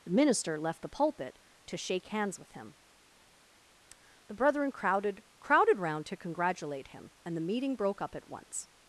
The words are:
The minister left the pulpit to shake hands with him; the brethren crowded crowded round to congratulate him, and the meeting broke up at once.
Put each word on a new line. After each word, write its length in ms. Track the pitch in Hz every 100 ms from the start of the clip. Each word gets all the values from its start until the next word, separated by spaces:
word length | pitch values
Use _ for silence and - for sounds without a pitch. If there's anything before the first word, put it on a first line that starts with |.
The 80 | -
minister 480 | 190 294 226 - 151
left 220 | 160 165
the 80 | 160
pulpit 520 | - 302 - 127 - - _ -
to 100 | 175
shake 300 | - 185 -
hands 300 | 214 202 170
with 140 | 147
him; 220 | 143 110 - _ _ _ _ _ _ _ _ _ _ _ - _ - -
the 80 |
brethren 380 | 208 269 285 277
crowded 500 | - 196 196 208 190 _ _
crowded 400 | - 302 427 233
round 260 | 170 156 151
to 100 | 180
congratulate 720 | 175 160 175 185 151 139 -
him, 240 | - - _
and 120 | 175 165
the 100 | 165
meeting 300 | 233 269 262
broke 240 | 202 196
up 160 | 151 143
at 100 | -
once. 400 | 151 - - - _